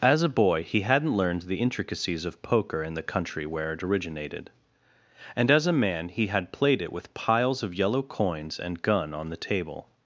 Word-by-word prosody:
As 145 +6 +6
a 170 - +4
boy 105 - +3
he 105 +6 +1
hadn't 135 +8 +3
learned 90 -3 +1
the 95 +1 -4
intricacies 90 -8 -2
of 85 - -7
poker 80 - 0
in 80 +1 -7
the 80 - -5
country 80 - -3
where 80 +1 -3
it 80 - -8
originated; 85 -6 -3 0.9
and 120 +3 +4
as 155 +3 +7
a - - +5
man 95 - +1
he 110 +4 0
had 100 -3 -1
played 140 -1 +3
it - - -5
with - - -10
piles 125 +4 +2
of 100 -6 -5
yellow 100 +7 +2
coins 85 - -3
and 90 -1 -6
gun 95 -8 +1
on 80 +1 -6
the 80 - -7
table. 90 -6 -4
95 Hz, 205 wpm, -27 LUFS, 80-120 Hz, 0.9 s, as